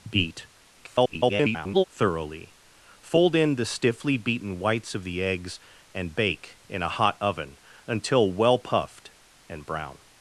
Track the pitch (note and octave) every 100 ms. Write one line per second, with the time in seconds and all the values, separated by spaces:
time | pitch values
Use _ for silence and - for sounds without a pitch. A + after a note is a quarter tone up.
0 | - G#2+ E2 - - - - _ - -
1 | B2+ - B2 G#2 C#3+ A2+ E2 F3+ F#3 -
2 | G#2+ E2 D2+ D#2+ E2+ - _ - - -
3 | - E3 F3+ D#3+ D#3 C3 A2+ - B2 A#2
4 | C#3+ C3+ A#2+ A#2 G2+ F2+ G2+ A#2 - G#2+
5 | F#2 F2+ F#2+ F#2 F2+ - - - - G2
6 | F2 D#2+ G#2+ D#2 - - - G2+ E2 -
7 | G#2+ - G2+ E2 C#2 C#2+ - - - A2
8 | - C3 G2+ F2+ A#2 B2 - A2 D2 -
9 | - - _ _ - D#2+ D2 D#2 C#2+ C2+
10 | - _